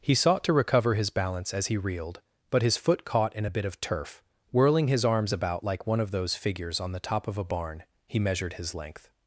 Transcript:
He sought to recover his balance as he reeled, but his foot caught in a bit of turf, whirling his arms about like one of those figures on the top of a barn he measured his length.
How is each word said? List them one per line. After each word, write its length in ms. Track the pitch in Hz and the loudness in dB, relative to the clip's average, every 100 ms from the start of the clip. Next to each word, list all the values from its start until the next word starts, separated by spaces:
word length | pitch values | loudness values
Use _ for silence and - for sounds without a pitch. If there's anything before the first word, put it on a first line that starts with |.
He 140 | - | 2
sought 280 | 131 165 185 | 4 4 2
to 80 | - | 2
recover 420 | 151 123 127 117 | 2 4 4 4
his 160 | 107 101 | 2 0
balance 420 | - 92 92 92 | 0 -2 -4 -4
as 140 | 98 92 | -4 -2
he 100 | 107 | -2
reeled, 440 | 95 87 82 92 _ _ _ | -2 -4 -8 -10 _ _ _
but 140 | 127 | 2
his 120 | 113 | 2
foot 300 | - - 175 | 2 2 0
caught 300 | - 117 107 | 2 2 2
in 100 | - | -2
a 60 | 104 | -4
bit 160 | 104 98 | -2 -4
of 140 | - | -6
turf, 400 | - 82 71 - _ _ _ | -4 -4 -4 -14 _ _ _
whirling 380 | 123 139 156 143 | 4 4 4 2
his 160 | 131 | 2
arms 300 | 113 113 104 | 4 2 0
about 320 | 98 90 87 | 0 -2 -2
like 240 | 101 95 - | -4 -4 -2
one 120 | 113 | 0
of 120 | 104 | 0
those 240 | 98 90 - | -2 -2 -4
figures 440 | 107 90 85 92 | -4 -4 -6 -6
on 120 | 92 | -6
the 80 | 92 | -6
top 280 | - 107 - | -2 -4 -2
of 100 | 101 | -6
a 60 | |
barn 400 | 87 87 82 80 - _ _ | -4 -4 -4 -10 -16 _ _
he 120 | 113 | 0
measured 340 | 101 92 90 | 0 0 -4
his 220 | - 85 87 | -8 -8 -8
length. 340 | 76 - _ _ | -12 -14 _ _